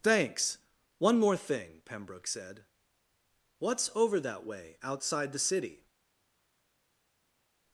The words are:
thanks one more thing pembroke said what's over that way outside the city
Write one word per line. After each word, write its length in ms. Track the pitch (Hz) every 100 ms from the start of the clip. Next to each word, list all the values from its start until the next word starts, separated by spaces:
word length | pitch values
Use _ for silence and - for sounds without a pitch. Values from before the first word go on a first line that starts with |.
thanks 540 | 214 220 139 - - - _ _ _ _
one 220 | 185 233
more 180 | 208 185
thing 460 | - 127 87 80
pembroke 400 | - 110 98 92
said 400 | - 110 92 104 104 _ _ _ _ _ _ _ _ _
what's 320 | 190 247 -
over 260 | 214 226 202
that 240 | 131 98
way 360 | 110 101 82 80
outside 500 | 131 139 - 151 143
the 80 | 139
city 440 | - 185 113 - _ _ _ _ _ _ _ _ _ _ _ _ _ _ _ _ _ _ _